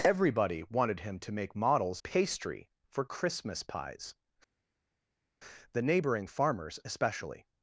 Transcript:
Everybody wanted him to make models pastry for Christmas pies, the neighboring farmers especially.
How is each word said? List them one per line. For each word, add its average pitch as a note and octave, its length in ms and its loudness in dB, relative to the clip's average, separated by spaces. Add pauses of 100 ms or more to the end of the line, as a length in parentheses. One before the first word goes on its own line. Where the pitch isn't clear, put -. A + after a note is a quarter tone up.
Everybody A2 600 4
wanted A2+ 380 0
him F#2+ 180 -8
to - 120 -10
make G#2 240 -6
models G#2 480 2
pastry - 680 -2 (180)
for - 160 -4
Christmas - 600 -4
pies, - 500 -10 (1600)
the A#2+ 100 0
neighboring C3+ 440 2
farmers A#2 600 -2
especially. - 580 -2 (180)